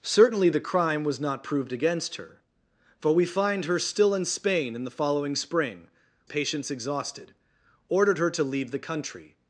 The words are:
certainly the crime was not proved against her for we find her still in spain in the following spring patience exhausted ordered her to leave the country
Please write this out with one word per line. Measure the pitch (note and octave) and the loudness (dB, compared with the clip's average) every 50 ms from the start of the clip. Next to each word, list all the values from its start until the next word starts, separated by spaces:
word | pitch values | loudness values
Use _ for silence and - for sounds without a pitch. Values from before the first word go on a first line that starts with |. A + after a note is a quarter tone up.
| - | -6
certainly | - - G3+ A3 B3+ A3 G3+ F#3 F3 | 0 6 8 8 8 6 4 4 4
the | D3+ D3+ | 4 2
crime | D3+ - - F3+ E3+ D#3+ D3+ D3+ D3+ | -2 0 0 2 2 2 0 0 -2
was | D3 C3+ A#2+ | -2 -2 -2
not | D3 D3 C3+ B2+ - | -2 -4 -4 -4 -4
proved | - D3+ C#3 C3 A2+ | -2 -2 -2 -2 -2
against | B2+ A#2+ C#3+ E3 F3 E3 - - - | -4 -2 0 0 0 -2 -6 -8 -10
her | - F2+ D#2 - _ _ _ _ _ _ _ _ _ _ _ _ _ | -12 -14 -16 -18 _ _ _ _ _ _ _ _ _ _ _ _ _
for | - D#3 D#3 | 0 2 4
we | F3 F3 | 4 4
find | E3+ - F#3+ G3 G3+ G3+ G3 D#3+ | 2 2 0 0 0 0 -2 -2
her | D#3 F3+ E3 | -2 -2 -2
still | - - - - G#3 G3+ G3+ | -2 -4 2 2 4 4 4
in | F#3+ F3+ | 0 -2
spain | - - - - G3 F#3+ E3+ C#3 A#2+ A2+ | -4 -6 -2 -2 0 0 0 -2 -2 -6
in | A#2+ B2+ | -6 -8
the | B2 | -8
following | - - D3+ C#3+ D3 D3 C#3+ C#3+ C#3+ | -4 -2 -2 0 0 -2 -2 -2 -4
spring | - - - E3 E3+ D3 A#2+ G2 F2+ E2 _ _ _ _ _ _ _ _ | -6 -6 -2 0 0 0 -2 -6 -12 -18 _ _ _ _ _ _ _ _
patience | _ - D3 C#3+ - - D3 C3+ - | _ -4 -4 -4 -2 -4 -6 -6 -6
exhausted | C#3+ B2 A2 C3+ C#3+ C#3+ - - - - - - _ _ _ _ _ _ _ _ _ _ _ _ | -8 -6 -6 -6 -4 -4 -6 -8 -10 -14 -18 -18 _ _ _ _ _ _ _ _ _ _ _ _
ordered | E3+ F#3+ G3+ G3+ F#3 D3+ | 2 4 6 4 4 4
her | E3+ E3+ | 2 0
to | - - D3 | 2 0 -2
leave | C3+ C3+ C#3 C3 A#2 | 0 0 -2 -2 -2
the | C3 C3+ | -6 -8
country | - - E3 D#3 C#3 - - F2+ D#2+ D#2 _ _ _ | -6 -4 -6 -6 -6 -8 -12 -16 -18 -20 _ _ _